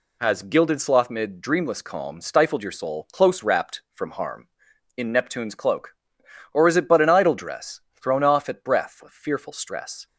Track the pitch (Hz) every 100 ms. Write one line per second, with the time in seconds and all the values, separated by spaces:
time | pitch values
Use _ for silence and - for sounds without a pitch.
0 | _ _ 113 101 98 151 165 147 - 127
1 | 123 113 107 90 120 165 156 104 - 82
2 | 69 82 - 156 156 139 98 - - 78
3 | - - 190 185 107 90 - - _ -
4 | 85 87 78 55 _ _ _ _ _ -
5 | 117 120 120 127 110 - 135 90 - _
6 | _ _ _ - - 143 165 170 151 165
7 | 156 180 180 113 85 64 - - _ _
8 | 131 131 143 147 139 - - 117 80 _
9 | 151 _ - 139 - - - 78 - -
10 | -